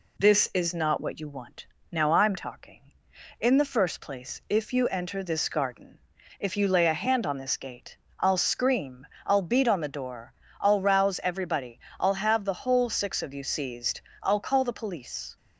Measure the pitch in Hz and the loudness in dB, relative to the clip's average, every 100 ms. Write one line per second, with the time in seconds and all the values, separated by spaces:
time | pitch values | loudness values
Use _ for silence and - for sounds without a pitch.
0 | _ - 202 202 - 185 170 170 156 151 | _ 2 4 4 2 -2 -2 -2 0 0
1 | - 175 151 139 120 - - _ _ 165 | -2 -6 -10 -10 -14 -18 -20 _ _ -2
2 | 151 170 214 185 127 123 - - - _ | 2 4 2 0 -8 -12 -20 -20 -20 _
3 | _ - - - 240 269 285 247 180 - | _ -20 -20 -2 2 4 2 2 0 -2
4 | - 131 127 - _ 214 214 247 247 185 | -10 -10 -10 -14 _ -2 0 0 0 -2
5 | 180 196 180 160 - 156 131 120 - - | -4 -6 -4 -4 -2 -2 -2 -6 -20 -20
6 | _ _ - - 196 202 196 185 170 156 | _ _ -20 -8 -6 0 2 4 4 2
7 | 220 262 180 139 131 - 135 123 - - | 0 2 2 2 -2 -6 -6 -12 -18 -20
8 | _ _ 190 185 - - 254 240 135 127 | _ _ 2 2 0 0 2 0 -2 -12
9 | 135 - - 202 170 254 247 190 147 139 | -20 -12 2 2 4 2 4 2 0 -4
10 | 127 123 117 _ - - 202 208 196 196 | -6 -8 -14 _ -20 0 4 4 4 4
11 | 196 185 185 175 175 156 127 117 - - | 4 2 -4 -2 -2 -2 -4 -14 -20 -2
12 | 190 196 214 220 196 180 254 254 240 - | 0 2 0 0 0 -4 2 2 2 -2
13 | 202 - 147 139 139 - 135 120 120 - | -4 -4 -6 -8 -6 -4 -4 -4 -6 -8
14 | _ - - 202 - 269 240 - 214 165 | _ -6 0 0 2 0 0 -4 -6 -8
15 | 120 - - - _ | -10 -12 -12 -18 _